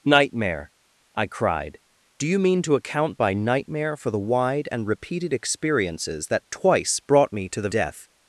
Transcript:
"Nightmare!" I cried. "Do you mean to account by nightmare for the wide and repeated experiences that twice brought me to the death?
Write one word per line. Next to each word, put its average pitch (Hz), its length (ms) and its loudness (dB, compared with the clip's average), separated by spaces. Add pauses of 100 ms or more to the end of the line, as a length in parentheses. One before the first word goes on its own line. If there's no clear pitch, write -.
"Nightmare!" 113 640 2 (440)
I 107 120 0
cried. 78 520 -2 (400)
"Do 139 80 -2
you 190 120 2
mean 185 240 2
to 151 120 2
account 147 420 -2
by 101 160 2
nightmare 139 640 -2
for 127 160 -4
the 104 80 -2
wide 127 520 0
and 117 160 -4
repeated 165 460 -4
experiences 95 960 -2
that - 240 -2
twice - 480 0
brought 143 320 4
me 98 160 -4
to 107 140 -6
the 101 100 -2
death? 92 400 -4 (180)